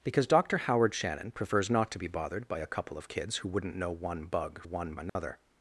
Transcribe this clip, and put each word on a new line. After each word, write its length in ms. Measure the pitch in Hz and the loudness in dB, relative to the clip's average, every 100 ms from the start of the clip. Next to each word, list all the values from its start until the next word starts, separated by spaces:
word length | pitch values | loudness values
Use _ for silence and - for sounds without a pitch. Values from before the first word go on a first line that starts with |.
Because 220 | - 143 | 4 2
Doctor 320 | 127 160 - - | 8 6 6 0
Howard 380 | - 120 113 | 2 4 4
Shannon 340 | - 92 76 110 | 2 -4 -4 -8
prefers 400 | - 101 104 98 | -6 0 2 4
not 220 | 120 110 | 2 2
to 80 | 92 | -2
be 80 | 87 | -6
bothered 400 | 82 78 92 120 | -4 -4 -6 -6
by 100 | 82 | -6
a 100 | 78 | -4
couple 300 | - - 76 | -6 -6 -10
of 100 | - | -6
kids 300 | - 76 - | -6 -4 -4
who 120 | 95 | -2
wouldn't 260 | 95 90 | -2 -2
know 160 | 87 87 | -4 -4
one 340 | 85 87 85 | -4 -6 -6
bug 380 | 80 87 78 82 | -2 -2 -4 -10
one 340 | 82 87 85 78 | -8 -6 -6 -6
another." 400 | 87 95 76 - _ _ | -6 -6 -6 -10 _ _